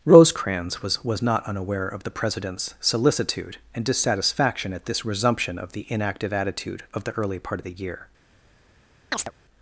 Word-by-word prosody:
Rosecrans 150 - +8
was 100 +2 -1
was 115 -3 -2
not 115 -2 +1
unaware 100 -2 -3
of 105 0 -8
the - - -7
President's 95 -4 -4
solicitude - - +2 0.2
and - - -4
dissatisfaction 95 - +2
at 90 0 -10
this 115 - -2
resumption 105 -4 +1
of 90 0 -11
the 105 - -8
inactive 105 -2 -3
attitude 100 -1 -3
of - - -4
the - - -4
early 100 -4 -3
part 100 +2 -6
of - - -14
the 90 +1 -11
year. 90 -3 -8
100 Hz, 155 wpm, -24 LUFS, 95-110 Hz, 0.2 s, Rosecrans